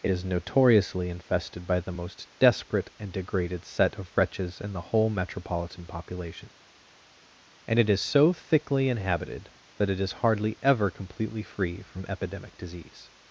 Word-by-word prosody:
It - - +2
is 90 -1 0
notoriously 95 -1 +4
infested 90 0 -4
by 90 -1 +2
the 90 +1 -7
most 90 +1 -9
desperate - - +4
and 105 -3 -8
degraded 90 -2 -3
set - - +1
of - - -11
wretches 90 -1 0
in 100 0 -6
the 85 +1 -9
whole 110 0 +5
metropolitan 90 -3 -4
population, 85 -1 -9 1.2
and 115 +1 +2
it 110 -2 +5
is 100 -1 +4
so 150 +3 +6
thickly 140 -5 +1
inhabited 95 -9 -3 0.2
that 105 -1 +1
it 95 -1 0
is 95 0 -3
hardly 110 -2 +2
ever 115 -8 +4
completely 105 +4 -6
free 90 -2 -4
from 95 +1 -11
epidemic 95 0 -7
disease. 90 -2 -12
95 Hz, 155 wpm, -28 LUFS, 90-110 Hz, 1.2 s, so